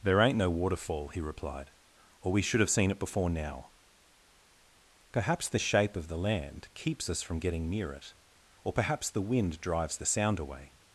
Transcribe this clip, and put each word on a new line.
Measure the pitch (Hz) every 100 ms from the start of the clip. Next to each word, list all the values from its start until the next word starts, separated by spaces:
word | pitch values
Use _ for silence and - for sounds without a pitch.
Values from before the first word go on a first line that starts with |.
"There | 101 95
ain't | 120 117
no | 92
waterfall," | 85 92 92 - 80 73
he | 90
replied, | 76 - 78 69 69 - _ _ - _
"or | 92
we | 101
should | 98 117
have | 101
seen | - 95
it | 95
before | 95 104 87
now." | 82 76 65 - - _ _ _ _ _ _ _ _ _ _ _ _ _
"Perhaps | 113 101 175 -
the | 120
shape | - 107 104 92
of | 80
the | 82
land | 98 104 71 - -
keeps | - - 151 -
us | 85
from | - 82
getting | 90 82 82
near | 104 82
it, | 69 - - _ _ _ _
or | -
perhaps | - 104 151 -
the | 107
wind | 98 127 92 80
drives | 90 82 80 -
the |
sound | - - 107 95
away." | 69 67 67 - _